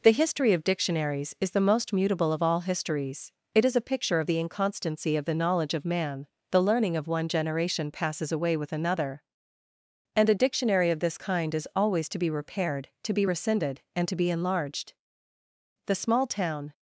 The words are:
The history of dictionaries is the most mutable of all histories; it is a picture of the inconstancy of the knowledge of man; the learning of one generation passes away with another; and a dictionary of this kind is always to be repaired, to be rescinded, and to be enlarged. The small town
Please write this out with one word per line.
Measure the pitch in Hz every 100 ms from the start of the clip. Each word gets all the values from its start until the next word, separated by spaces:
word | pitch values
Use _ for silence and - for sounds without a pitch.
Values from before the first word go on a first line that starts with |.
The | 226
history | 226 320 - 254
of | 175
dictionaries | 185 190 - 165 147 143 147 -
is | 190
the | 202
most | 196 226 -
mutable | 196 196 175 160
of | 156
all | 165 170
histories; | 175 180 - 147 135 135 - _ _
it | 214
is | 247
a | 240 -
picture | 262 - 165
of |
the | 156 165
inconstancy | 165 - 202 - 165 156 160
of | 151
the | 147
knowledge | 160 170 180 151
of | 156
man; | 170 175 151 135 147 _ _
the | 190
learning | 185 233 202 165
of | 151
one | 165 160
generation | 165 160 160 175 - 151
passes | - 160 156 151
away | 156 170 160
with | 147
another; | 156 170 175 139 139 _ _ _ _ _ _ _ _ _
and | - 214
a |
dictionary | 202 262 - 233 190 175
of | 160
this | 170 -
kind | - 180 160
is | 156 -
always | 190 214 180 160
to | 170
be | 170
repaired, | 151 - - 170 139 139 _
to | -
be | 202
rescinded, | 196 170 - 220 147 135 _
and | - 170
to |
be | 170 175
enlarged. | 170 180 185 147 - - _ _ _ _ _ _ _ _ _ -
The |
small | 196 - 233 262
town | - 170 151 147 _ _